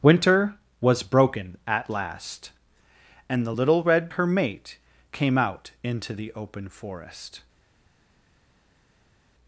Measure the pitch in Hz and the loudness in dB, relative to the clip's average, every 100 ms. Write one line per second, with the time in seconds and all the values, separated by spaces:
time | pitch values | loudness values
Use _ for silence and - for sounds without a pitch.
0 | 143 175 185 190 208 208 _ _ 123 120 | 8 6 4 4 2 -6 _ _ 2 2
1 | - 131 131 110 92 90 - 110 123 104 | 2 4 4 0 -12 -14 -4 -4 -4 -6
2 | 90 - - - - _ _ _ _ _ | -6 -10 -14 -16 -20 _ _ _ _ _
3 | - - - 127 117 113 131 165 170 165 | -20 -20 -4 -4 -2 0 2 4 4 2
4 | 170 - 175 185 131 98 - - _ _ | 0 -2 0 0 -2 -6 -18 -20 _ _
5 | _ - 139 131 113 90 - _ 123 120 | _ -2 2 2 0 -4 -18 _ -6 -6
6 | - 104 110 110 104 101 95 - 104 90 | -8 -10 -10 -12 -12 -12 -14 -14 -12 -12
7 | 80 - - - _ _ _ _ _ _ | -14 -18 -18 -20 _ _ _ _ _ _
8 | _ _ _ _ _ _ _ _ _ _ | _ _ _ _ _ _ _ _ _ _
9 | _ _ _ _ | _ _ _ _